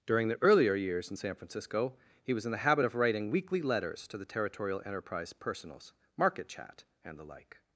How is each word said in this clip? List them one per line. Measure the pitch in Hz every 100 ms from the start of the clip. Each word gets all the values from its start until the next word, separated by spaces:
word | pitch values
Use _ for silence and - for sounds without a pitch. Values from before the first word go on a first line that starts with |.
During | - 113 113
the | 117
earlier | 180 208 113
years | 98 95 87 -
in | 101
San | 101 92
Francisco, | 92 107 - 107 127 127 _ _
he | -
was | 117 113
in |
the | 110
habit | 131 147
of | 123
writing | 120 120 107 104
weekly | 180 185 185
letters | 143 110 87 - -
to | 104
the |
'Territorial | 95 113 101 - 101 95
Enterprise' | 98 98 - 87 85
personals, | - - - 85 69 - _ _ -
market | 185 - -
chat, | - - - _ _
and | 87 76
the |
like. | 76 71 _ - _